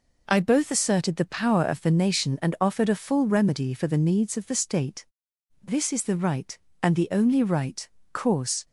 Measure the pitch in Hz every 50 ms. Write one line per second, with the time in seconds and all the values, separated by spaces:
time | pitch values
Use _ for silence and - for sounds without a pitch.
0 | _ _ _ _ _ - 196 196 185 - 240 285 302 - 269 - - - 202 185
1 | - 190 165 - 175 _ - - 220 240 226 180 151 - - - - 165 160 170
2 | 180 196 180 - - 143 135 - - 165 - - 185 196 - - 226 220 208 -
3 | - - 277 285 269 214 202 208 214 185 143 - 135 127 127 - - 156 156 151
4 | 156 165 185 202 220 208 - 226 196 - 262 - - _ - 170 131 139 - -
5 | - _ _ _ _ _ _ _ _ _ _ _ - - 214 302 294 - 285 240
6 | - - 190 175 185 180 147 127 - - - _ _ _ _ _ - 175 170 170
7 | 170 - 185 196 220 240 262 269 247 196 180 151 135 131 - - - _ _ -
8 | - _ _ - - 254 202 139 127 - - - - _